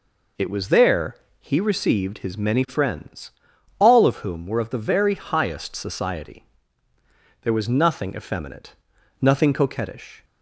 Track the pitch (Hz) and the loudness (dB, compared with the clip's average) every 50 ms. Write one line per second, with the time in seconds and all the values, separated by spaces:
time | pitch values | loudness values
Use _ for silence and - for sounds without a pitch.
0 | _ _ _ _ _ _ _ - 98 92 101 101 95 101 151 220 247 185 110 87 | _ _ _ _ _ _ _ -4 -4 -2 -2 -6 0 2 4 6 6 6 4 0
1 | 78 - - _ _ _ _ _ _ - 135 160 202 214 196 - - 185 123 101 | -2 -4 -8 _ _ _ _ _ _ -2 0 0 2 0 -2 0 0 0 2 2
2 | 92 98 107 - - 95 95 107 104 104 110 127 127 - - 151 143 123 85 - | 0 -4 -6 -6 -8 -8 -4 -2 0 0 2 0 0 0 0 0 0 0 -2 -6
3 | - - - - - - _ _ _ _ _ _ _ _ _ _ 196 226 247 240 | -10 -16 -20 -20 -20 -20 _ _ _ _ _ _ _ _ _ _ 6 8 8 8
4 | 202 135 113 - - 101 85 82 85 92 110 117 113 110 - 117 107 139 156 196 | 6 4 2 0 -6 -6 -6 -6 -6 -4 -2 -2 -2 -2 -4 -4 -2 0 0 2
5 | 208 202 202 - - - - 160 139 92 76 - - - - - - - - - | 2 0 -2 -2 -4 -2 -2 0 0 -2 -4 -8 -10 -12 -12 -10 -8 -8 -6 -4
6 | - 92 92 80 73 - - - _ _ _ _ _ _ _ _ _ _ _ _ | -4 -4 -4 -6 -8 -12 -16 -20 _ _ _ _ _ _ _ _ _ _ _ _
7 | _ _ _ _ _ _ _ _ _ 117 113 110 104 110 123 139 160 170 - - | _ _ _ _ _ _ _ _ _ -2 0 0 0 0 0 2 2 2 0 -2
8 | 101 95 92 98 - - 107 90 76 67 - - - - - _ _ _ _ _ | -8 -8 -8 -10 -8 -6 -6 -6 -6 -8 -12 -16 -18 -20 -20 _ _ _ _ _
9 | _ _ _ _ 127 135 139 - 156 147 135 - 143 135 - - 107 90 - - | _ _ _ _ 2 2 4 4 2 0 2 0 -2 -2 -2 -8 -8 -8 -10 -16
10 | - - - - _ _ _ _ | -18 -20 -20 -20 _ _ _ _